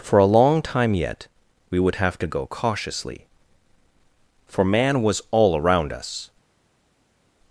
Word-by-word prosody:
For 105 - +1
a 100 - +8
long 130 +10 +5
time 120 -7 0
yet 85 - -6 0.4
we 90 - -1
would 90 -1 +1
have 90 -3 -2
to - - -4
go - - -6
cautiously, - - -6 1.2
for 100 - 0
man 125 +6 +1
was 105 -3 0
all 110 -1 +4
around 85 -2 +1
us. - - -10
105 Hz, 135 wpm, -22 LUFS, 90-120 Hz, 1.2 s, a